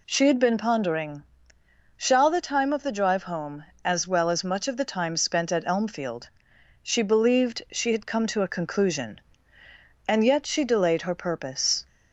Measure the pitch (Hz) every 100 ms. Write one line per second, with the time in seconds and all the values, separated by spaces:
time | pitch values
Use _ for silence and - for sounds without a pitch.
0 | - - 277 254 247 220 214 226 185 160
1 | 151 147 - _ _ _ _ _ _ _
2 | - 254 294 349 - 277 269 294 277 202
3 | 196 190 175 170 147 147 - _ 175 175
4 | 180 180 170 170 185 196 - 240 269 185
5 | 165 165 - 175 170 170 - 185 214 -
6 | 135 117 - _ _ _ _ _ - -
7 | 202 220 233 254 247 - - - 233 226
8 | - 226 226 214 190 - 170 - 196 147
9 | 113 - _ _ _ _ - - _ _
10 | - 220 226 285 - - 254 226 175 165
11 | 185 175 180 165 135 139 165 165 - _
12 | _